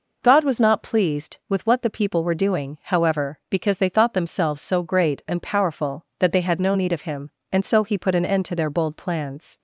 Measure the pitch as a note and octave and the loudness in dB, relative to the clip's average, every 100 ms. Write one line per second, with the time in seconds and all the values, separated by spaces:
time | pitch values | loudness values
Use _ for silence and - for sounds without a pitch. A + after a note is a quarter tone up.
0 | _ _ B3 C#4+ D4 A#3+ A3 A3 - A3+ | _ _ 4 6 4 2 2 2 0 0
1 | F3 D3 - - _ F#3+ - B3 G#3+ - | 0 -2 -6 -14 _ -2 0 0 0 -2
2 | G3+ E3+ E3+ E3 G3 F3 C#3 D3+ - F3 | 0 0 0 0 0 -2 -4 -10 -2 0
3 | E3 D3+ C#3+ D3 _ F#3 G#3+ G3 F#3 - | 2 0 -4 -8 _ -2 0 0 0 2
4 | A#3 F#3+ E3+ - D#3+ D3 - F3+ E3+ F#3 | 2 0 -2 -2 -2 -2 -2 -4 0 0
5 | E3 C#3+ - F3 - G3+ F#3 - C#3+ D3+ | 2 -2 -4 -6 -2 -2 -2 -2 -6 -6
6 | _ _ F3+ F#3 F3 E3+ F#3 G3 F#3 E3+ | _ _ 0 0 0 0 0 0 0 -4
7 | - C#3+ C#3+ _ _ F#3+ - G#3+ G#3 G3+ | -4 -8 -10 _ _ -2 2 0 2 -2
8 | F#3+ F3+ F3 F#3+ F#3 E3+ D#3 D3+ D#3 D3+ | 0 0 0 0 -2 -2 -2 0 -2 -4
9 | - E3 C#3+ C3+ - - | -6 -4 -6 -10 -16 -20